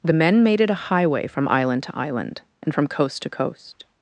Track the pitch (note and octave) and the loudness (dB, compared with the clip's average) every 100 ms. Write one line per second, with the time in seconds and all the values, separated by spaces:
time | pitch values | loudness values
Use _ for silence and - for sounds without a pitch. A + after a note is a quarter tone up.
0 | E3 D#3+ E3 A3 A3+ G#3 G#3+ G3 - F3+ | 2 4 4 6 4 4 2 0 0 2
1 | E3+ C3+ B2 - C#3 C3 C3 B2+ - - | 2 0 -4 -2 0 2 0 -2 -4 -8
2 | C#3 A#2+ D#2+ - _ _ - D3 D3 - | -6 -4 -6 -12 _ _ -4 -2 -2 -2
3 | C#3 - - - C3+ E3+ - - - _ | -4 -4 -10 -4 -6 -6 -20 -20 -20 _